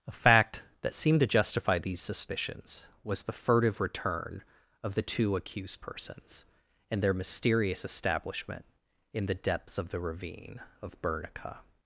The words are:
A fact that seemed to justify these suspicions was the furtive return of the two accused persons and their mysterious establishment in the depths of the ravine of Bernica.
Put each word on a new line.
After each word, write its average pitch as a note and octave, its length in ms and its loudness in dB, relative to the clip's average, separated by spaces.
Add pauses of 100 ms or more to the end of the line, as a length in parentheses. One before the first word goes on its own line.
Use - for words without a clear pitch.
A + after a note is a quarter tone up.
A - 40 -10
fact - 520 6 (180)
that - 140 -4
seemed D#3 240 4
to C3+ 80 6
justify G2+ 520 2
these F#2 220 -2
suspicions - 880 -4 (160)
was G2+ 200 -2
the - 80 -4
furtive A#2 480 2
return F2 640 -4 (400)
of G2+ 120 -6
the A2 60 2
two G#2 340 0
accused - 460 -6
persons - 680 -6 (460)
and G2+ 120 0
their G2 100 4
mysterious G2 720 2
establishment - 800 -2 (480)
in G2+ 140 -2
the F#2+ 80 0
depths - 440 -2
of F2 120 -4
the F2+ 100 -4
ravine F2 600 -8 (200)
of - 200 -14
Bernica. D#2+ 560 -6 (280)